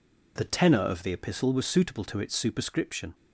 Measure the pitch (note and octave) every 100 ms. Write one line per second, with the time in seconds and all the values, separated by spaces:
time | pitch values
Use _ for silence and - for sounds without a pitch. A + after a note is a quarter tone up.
0 | _ _ _ - A2 - F3+ B2 F#2 F2+
1 | F#2+ F2 - - B2+ C3 - F3+ F#3 -
2 | G2 G2+ G#2 - A2+ - - - - -
3 | E2 - _